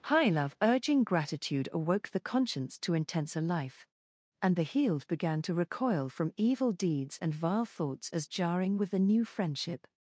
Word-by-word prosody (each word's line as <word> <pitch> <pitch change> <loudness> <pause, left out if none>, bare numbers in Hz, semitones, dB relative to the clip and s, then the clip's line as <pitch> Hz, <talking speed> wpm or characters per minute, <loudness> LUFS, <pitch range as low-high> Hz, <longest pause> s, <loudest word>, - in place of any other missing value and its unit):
High 310 -3 +5
love 145 -5 0
urging 260 +5 +5
gratitude 155 - -1
awoke 175 +5 0
the 190 - -2
conscience 220 - -2
to 175 - -1
intenser 160 0 -2
life; 160 -5 -3 0.5
and 185 -1 +4
the 170 - +2
healed 170 - 0
began 160 -2 -1
to 180 - -2
recoil 175 - 0
from 160 +5 -3
evil 250 +3 +3
deeds 155 -8 -2
and 160 -2 -1
vile 170 +9 0
thoughts 155 -11 -5
as 165 -3 -2
jarring 185 +3 0
with 205 -3 -1
the 195 - +1
new 215 +4 +5
friendship. 175 -11 -4
175 Hz, 165 wpm, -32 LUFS, 155-210 Hz, 0.5 s, High